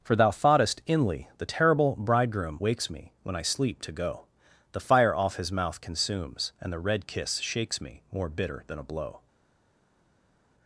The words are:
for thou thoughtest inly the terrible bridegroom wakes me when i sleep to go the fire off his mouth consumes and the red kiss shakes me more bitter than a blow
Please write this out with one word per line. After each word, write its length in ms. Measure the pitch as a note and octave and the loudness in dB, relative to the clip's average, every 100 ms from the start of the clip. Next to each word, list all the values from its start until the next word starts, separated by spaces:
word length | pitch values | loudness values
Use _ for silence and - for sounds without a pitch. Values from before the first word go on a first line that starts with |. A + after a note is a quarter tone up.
for 120 | - | 2
thou 160 | A2+ G#2+ | 6 6
thoughtest 500 | - D3 D3 A2+ - - | 6 6 6 4 0 0
inly 420 | D#3+ A2+ C#2+ - _ | 2 2 0 -8 _
the 80 | |
terrible 520 | - - D#3+ D3+ D3 A2+ | -8 2 4 4 2 0
bridegroom 600 | G#2+ A#2+ B2 G#2+ D#2+ D2+ | 2 2 2 -2 -4 -2
wakes 300 | G#2 B2 - | -2 -2 -6
me 240 | D2+ - _ | -10 -14 _
when 120 | - | -8
i 60 | F2+ | -6
sleep 400 | E2+ - C3+ - | -4 -2 -2 -4
to 100 | - | -12
go 360 | D#2+ F2 - _ _ _ _ _ | -6 -4 -6 _ _ _ _ _
the 80 | G2+ | -10
fire 360 | - B2+ A2+ | 4 6 6
off 200 | D#2 G2 | 4 0
his 160 | - F2 | -2 -4
mouth 300 | F#2+ F2 - | -2 -4 -6
consumes 720 | - D#2+ - G2 D2 A#1+ - _ | -10 -6 -4 -4 -6 -8 -10 _
and 100 | F#2+ | -8
the 80 | E2+ | -4
red 280 | F#2 G#2+ - | -2 -4 -4
kiss 320 | G2+ D2 - | -8 -6 -6
shakes 420 | - A#2 A2+ - | -6 -6 -6 -8
me 220 | C#2 A#1 _ | -10 -16 _
more 180 | G2 F2 | -6 -6
bitter 340 | E2 F2 C#2 - | -4 -6 -6 -10
than 120 | D#2 | -12
a 40 | |
blow 380 | C2+ D#2 C2 - _ _ _ _ _ _ _ _ _ _ _ _ _ _ | -8 -8 -8 -12 _ _ _ _ _ _ _ _ _ _ _ _ _ _